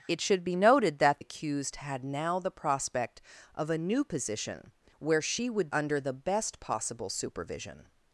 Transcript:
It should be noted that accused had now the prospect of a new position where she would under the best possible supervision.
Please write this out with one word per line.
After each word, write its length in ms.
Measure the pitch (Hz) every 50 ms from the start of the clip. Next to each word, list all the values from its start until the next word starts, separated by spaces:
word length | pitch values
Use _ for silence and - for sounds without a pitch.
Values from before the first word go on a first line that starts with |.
| -
It 140 | - 170 156
should 220 | - - 202 185 175
be 120 | 180 175
noted 440 | 180 196 220 262 285 226 170 147 143
that 220 | 156 143 143
accused 580 | _ - _ - - - 151 143 143 139 - -
had 280 | - 139 143 139 127 127
now 360 | 139 139 143 156 170 175 185
the 120 | 180 190
prospect 720 | - - - 151 139 135 - - - 127 117 - _ - _ - - - - - _
of 160 | - 156 151
a 80 | 165
new 260 | 160 160 180 220 277 285
position 680 | _ 185 135 - - 107 - - - 92 67 - - _ _ _ - _ _
where 220 | 143 151 160 156
she 280 | 151 - - - 240 247
would 200 | 226 208 180 143
under 280 | - 151 151 147 147 143
the 140 | 135 139 131
best 460 | 131 _ 185 190 214 220 - - _
possible 500 | - - 117 110 - - 117 117 104 98
supervision. 800 | - - - - _ - 87 - 76 69 - 101 67 71 - _ _ _ _ _